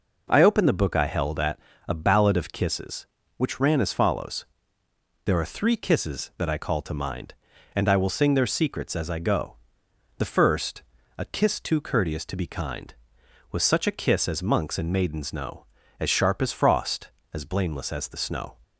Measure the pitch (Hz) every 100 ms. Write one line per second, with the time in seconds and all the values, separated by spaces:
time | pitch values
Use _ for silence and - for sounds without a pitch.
0 | _ _ - 131 185 214 170 92 98 82
1 | 73 82 73 76 76 - _ _ - 82
2 | 95 104 104 90 - - 87 - - -
3 | - _ _ _ 127 - 139 151 - -
4 | 104 55 50 - - _ _ _ _ _
5 | _ _ - 90 82 - 220 240 - 170
6 | 78 67 - - 80 76 - 80 - 76
7 | 69 60 50 - _ _ _ 101 98 98
8 | 95 - 147 135 123 - 156 - - 85
9 | 80 82 87 95 - - _ _ _ _
10 | _ _ 107 - 135 76 - - _ _
11 | _ - 85 - 214 - - 156 - 120
12 | 87 78 - 90 87 - 76 55 - -
13 | _ _ _ - _ 87 - 170 - -
14 | - 98 - 80 92 127 76 - 82 95
15 | 90 76 71 76 64 - _ _ _ _
16 | 80 - 98 98 127 - 139 71 - -
17 | - _ _ 78 73 95 90 71 - 73
18 | - - - 73 50 - _